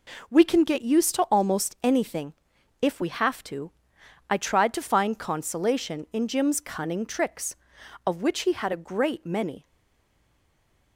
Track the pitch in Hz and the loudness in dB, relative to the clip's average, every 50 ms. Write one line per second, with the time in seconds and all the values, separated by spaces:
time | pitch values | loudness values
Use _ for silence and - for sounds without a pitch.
0 | _ - - - - _ 233 311 339 - - 339 320 - 294 254 240 233 285 330 | _ -20 -20 -20 -16 _ 6 6 6 8 6 4 4 4 0 -2 0 2 4 4
1 | 330 - - - 359 - 220 202 196 196 190 196 - - - _ - 247 269 262 | 4 2 0 0 2 2 2 2 2 2 0 0 -2 -6 -6 _ 0 2 2 2
2 | 220 - - 160 143 147 - _ _ _ _ _ _ _ _ _ - 277 - - | 2 0 -4 -8 -8 -8 -14 _ _ _ _ _ _ _ _ _ 0 0 0 -2
3 | 185 160 - - 226 254 - - - - 143 139 143 170 _ _ _ _ _ _ | -6 -6 -2 -2 -2 -2 -2 -4 -12 -10 -10 -10 -10 -10 _ _ _ _ _ _
4 | - - - _ _ - 202 196 - - - 190 202 233 - 349 294 - - - | -20 -20 -20 _ _ -2 -2 -2 0 0 2 4 4 2 0 -4 -2 2 2 2
5 | 202 208 220 - - - 156 156 156 - - 160 175 226 269 269 - - 165 151 | 2 2 -2 -4 -4 -4 -4 -4 -4 -6 -6 0 0 0 0 0 -2 -6 -8 -8
6 | 151 _ - 226 233 226 - 269 277 285 285 - _ - - - 156 160 170 190 | -8 _ -4 -4 -4 -2 0 0 2 2 0 -2 _ -8 -8 -6 -4 -4 -4 -4
7 | 220 214 - - 330 - _ - - - - _ _ _ _ - - - - - | -4 -6 -2 -2 -2 -2 _ -10 -10 -10 -10 _ _ _ _ -20 -20 -20 -20 -4
8 | _ 185 175 165 196 349 - - - 370 349 - - 190 180 170 165 - 185 202 | _ -2 -2 0 -2 -2 -2 0 0 0 0 0 -2 -4 -4 -4 -8 -8 -2 -2
9 | 262 320 277 - _ 170 175 208 226 165 131 - _ _ _ _ _ _ _ _ | 0 0 -2 -6 _ -4 -4 -2 -4 -4 -6 -10 _ _ _ _ _ _ _ _
10 | _ _ _ _ _ _ _ _ _ _ _ _ _ _ _ _ _ _ _ | _ _ _ _ _ _ _ _ _ _ _ _ _ _ _ _ _ _ _